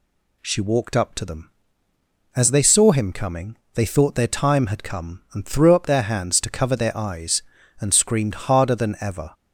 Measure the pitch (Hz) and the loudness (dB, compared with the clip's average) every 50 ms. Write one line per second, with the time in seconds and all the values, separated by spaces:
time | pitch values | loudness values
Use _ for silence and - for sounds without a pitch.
0 | _ _ _ _ _ _ _ _ - - - - 98 101 113 120 113 - - 120 | _ _ _ _ _ _ _ _ -10 -6 -6 -4 -2 0 0 -2 -2 0 0 0
1 | 104 - - - 107 87 82 78 80 _ _ _ _ _ _ _ _ _ _ _ | 0 0 -4 -12 -10 -10 -10 -14 -14 _ _ _ _ _ _ _ _ _ _ _
2 | _ _ _ _ _ _ _ 123 123 - 127 147 135 - - 208 214 220 160 135 | _ _ _ _ _ _ _ 0 0 2 2 4 4 4 6 6 6 6 6 4
3 | 107 92 - - 110 92 85 82 87 107 113 _ _ _ _ - 117 - - 143 | -2 -2 -6 -6 -8 -8 -6 -8 -10 -12 -14 _ _ _ _ -2 -2 2 4 2
4 | 143 143 139 131 120 113 - - - 143 147 139 131 95 104 98 - - - 90 | 2 2 2 -2 -2 -2 -2 -2 0 2 2 2 0 -2 -4 -8 -8 -10 -8 -8
5 | 82 85 85 - _ _ - 101 98 - - 131 156 170 175 175 - - 143 135 | -8 -10 -12 -14 _ _ -10 -10 -8 -4 0 4 6 6 6 4 4 0 0 0
6 | 113 95 113 101 90 90 - - - 104 - - 139 123 131 120 117 113 - 110 | 0 -2 -4 -4 -2 -2 -2 -2 -2 -4 -4 -4 -2 -2 0 0 -2 -2 -2 -4
7 | 107 104 87 82 82 82 - - - - _ _ _ _ _ - 110 101 - - | -6 -6 -8 -8 -6 -4 -4 -4 -6 -10 _ _ _ _ _ -8 -4 0 0 0
8 | - - 117 110 107 107 - - - - 131 131 131 127 123 110 117 107 101 - | 0 0 -2 -2 -2 -2 -4 -6 0 2 4 4 4 2 0 -2 -2 -4 -4 -6
9 | - 101 87 - 76 80 - _ _ _ | -8 -8 -8 -8 -12 -12 -16 _ _ _